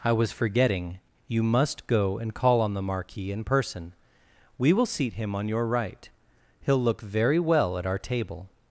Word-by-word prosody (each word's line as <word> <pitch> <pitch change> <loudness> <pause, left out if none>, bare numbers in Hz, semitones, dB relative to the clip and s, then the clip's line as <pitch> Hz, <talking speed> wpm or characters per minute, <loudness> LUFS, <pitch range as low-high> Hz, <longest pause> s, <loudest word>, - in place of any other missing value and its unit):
I 115 - +3
was 115 -1 +2
forgetting; 100 -6 0 0.3
you 115 -1 0
must 130 +6 +1
go 100 -5 +1
and 115 -1 -6
call 125 0 +4
on 105 -2 +1
the 100 - -4
marquis 95 0 -5
in 105 +3 -5
person; 105 -10 -1 0.6
we 140 +7 +5
will 245 +5 +3
seat 135 - -2
him 105 -2 -5
on 100 +1 -3
your 115 +2 -1
right; 115 -4 -3 0.5
he'll 135 -2 +3
look 115 -2 0
very 110 +7 +1
well 160 - +3
at 90 - -5
our 95 +1 -1
table. 100 -8 -5
115 Hz, 185 wpm, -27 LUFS, 100-125 Hz, 0.6 s, we